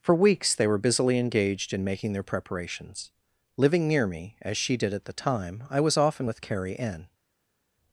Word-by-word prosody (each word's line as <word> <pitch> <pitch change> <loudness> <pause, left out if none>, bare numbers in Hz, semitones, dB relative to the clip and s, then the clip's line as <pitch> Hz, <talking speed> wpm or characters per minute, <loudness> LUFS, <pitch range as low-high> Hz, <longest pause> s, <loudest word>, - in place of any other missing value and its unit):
For 175 - +5
weeks 195 +1 +5
they - - +2
were 105 -1 +2
busily 125 +3 +3
engaged 105 -6 0
in 100 -2 -2
making 95 +2 -3
their 100 0 -4
preparations. 90 -2 -7 0.4
Living 155 +5 +4
near 150 -7 +3
me, 90 +5 -10
as 105 +3 -5
she 130 +3 +1
did 110 -3 -1
at 100 - -7
the - - -12
time, 95 +6 -4
I 140 +1 +1
was 155 0 +3
often 145 -3 +2
with 115 -1 -5
Carrie 95 -3 -6
N. 95 -9 -7
110 Hz, 190 wpm, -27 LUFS, 95-135 Hz, 0.4 s, For